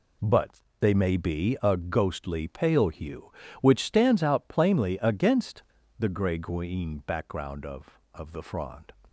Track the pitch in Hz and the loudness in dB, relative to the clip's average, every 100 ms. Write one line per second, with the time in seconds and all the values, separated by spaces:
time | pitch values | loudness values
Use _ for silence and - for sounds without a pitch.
0 | _ _ 107 110 - _ _ _ 107 101 | _ _ 2 2 2 _ _ _ 2 4
1 | 92 92 87 78 95 131 104 92 87 110 | 2 2 0 -2 -2 0 0 0 0 0
2 | 98 - 95 82 80 - 165 156 95 - | 0 -2 -6 -6 -6 -4 0 2 2 -2
3 | 76 67 - - - - 135 127 - 214 | -10 -10 -18 -20 -20 2 4 4 2 2
4 | 254 214 151 139 _ - 175 180 92 95 | 4 4 2 0 _ 2 2 2 0 0
5 | 113 98 190 262 - - _ _ _ - | 0 2 2 2 -2 -14 _ _ _ -4
6 | 110 90 95 85 82 87 87 90 82 76 | -4 0 -2 -2 -4 -4 -4 -4 -4 -6
7 | - 82 - 82 71 71 71 67 - _ | -6 -6 -6 -8 -8 -8 -10 -12 -16 _
8 | _ - 78 85 - 87 69 58 - - | _ -16 -12 -12 -8 -8 -8 -12 -20 -20
9 | _ | _